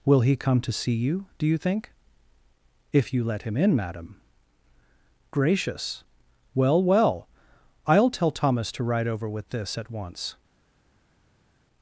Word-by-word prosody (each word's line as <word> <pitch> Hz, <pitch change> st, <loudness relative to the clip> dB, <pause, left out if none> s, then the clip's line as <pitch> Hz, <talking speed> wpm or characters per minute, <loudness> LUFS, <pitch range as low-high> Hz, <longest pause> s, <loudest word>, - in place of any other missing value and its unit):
Will 140 Hz, -1 st, +6 dB
he 135 Hz, +4 st, +4 dB
come 130 Hz, -1 st, +1 dB
to 120 Hz, -, -4 dB
see 120 Hz, +2 st, -1 dB
you, 155 Hz, +12 st, -2 dB
do 155 Hz, -, -2 dB
you 160 Hz, +1 st, +2 dB
think?" 190 Hz, +6 st, -3 dB, 1.0 s
"If 140 Hz, -2 st, +2 dB
you 125 Hz, -2 st, +1 dB
let 110 Hz, -3 st, -4 dB
him 110 Hz, -3 st, -5 dB
in, 195 Hz, -, +4 dB
madam!" 85 Hz, -7 st, -5 dB, 1.1 s
"Gracious! 155 Hz, +7 st, -1 dB, 0.5 s
Well, 135 Hz, +7 st, +4 dB
well! 195 Hz, +5 st, +3 dB, 0.6 s
I'll 235 Hz, +5 st, +6 dB
tell 170 Hz, -10 st, 0 dB
Thomas 125 Hz, -6 st, 0 dB
to 125 Hz, -, -5 dB
ride 115 Hz, -1 st, 0 dB
over 110 Hz, -1 st, -4 dB
with 105 Hz, -1 st, -8 dB
this 110 Hz, -4 st, -5 dB
at 115 Hz, +1 st, -8 dB
once." 100 Hz, -6 st, -8 dB
130 Hz, 140 wpm, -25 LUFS, 115-160 Hz, 1.1 s, Will